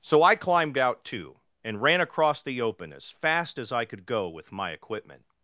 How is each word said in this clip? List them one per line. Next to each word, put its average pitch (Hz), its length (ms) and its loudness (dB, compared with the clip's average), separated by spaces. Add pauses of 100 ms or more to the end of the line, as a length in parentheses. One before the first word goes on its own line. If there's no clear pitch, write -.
So 156 220 4
I 202 120 8
climbed 165 420 0
out, 127 260 2
too, 80 340 -10 (260)
and 107 180 -6
ran 165 200 4
across 156 400 0
the 127 200 -6
open 101 300 -4
as 71 200 -16
fast 165 480 -2
as 117 140 -8
I 120 140 -2
could 95 200 -16
go 104 240 -2
with 82 220 -14
my 95 200 -6
equipment. 76 520 -12 (200)